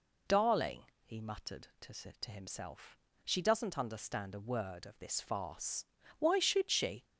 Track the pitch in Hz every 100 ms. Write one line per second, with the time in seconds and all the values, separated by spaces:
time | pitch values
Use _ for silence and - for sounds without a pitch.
0 | _ _ _ 196 226 202 85 64 - _
1 | _ 110 110 107 - 67 - _ - 107
2 | 98 - - 101 95 - 87 71 - -
3 | _ _ - 185 175 220 214 151 120 107
4 | - 110 98 101 107 123 95 87 - -
5 | 87 - - 104 87 78 - - - _
6 | - - 311 381 - 392 - - 98 107
7 | _